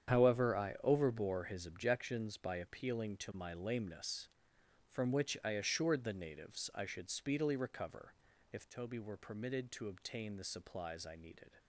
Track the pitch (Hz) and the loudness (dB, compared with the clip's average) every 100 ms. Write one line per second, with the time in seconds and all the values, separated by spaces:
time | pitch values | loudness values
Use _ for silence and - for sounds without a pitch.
0 | - 123 123 120 123 98 101 - 120 143 | 6 10 10 8 4 4 0 0 4 6
1 | 139 113 98 92 87 92 87 87 117 120 | 6 4 0 0 -2 -6 -6 -2 2 2
2 | - 120 110 - 92 90 87 - 127 117 | 0 -2 -2 -4 -4 -2 -4 -4 -2 0
3 | 110 101 - 95 87 85 101 123 98 76 | -2 -4 -8 -6 -6 -4 -2 0 -2 -6
4 | - - - _ _ _ _ _ _ - | -8 -8 -10 _ _ _ _ _ _ 0
5 | 123 139 143 - 110 104 101 - 160 147 | 2 2 2 -2 -2 0 0 2 4 4
6 | 117 95 82 76 78 - - - 98 - | 2 -4 -6 -8 -10 -8 -8 -4 -4 -6
7 | 87 - - 143 151 135 127 - 87 - | -6 -4 0 2 2 2 -2 -2 -6 -6
8 | - - - _ _ 113 - - 120 120 | -16 -20 -20 _ _ -10 -8 -8 -4 -4
9 | 107 101 - 107 127 131 127 - 107 92 | -6 -10 -8 -4 -2 -2 -4 -6 -6 -6
10 | - 117 107 98 92 98 - 95 82 82 | -8 -6 -4 -6 -6 -8 -6 -6 -4 -6
11 | 82 82 82 - - - | -8 -10 -12 -16 -18 -20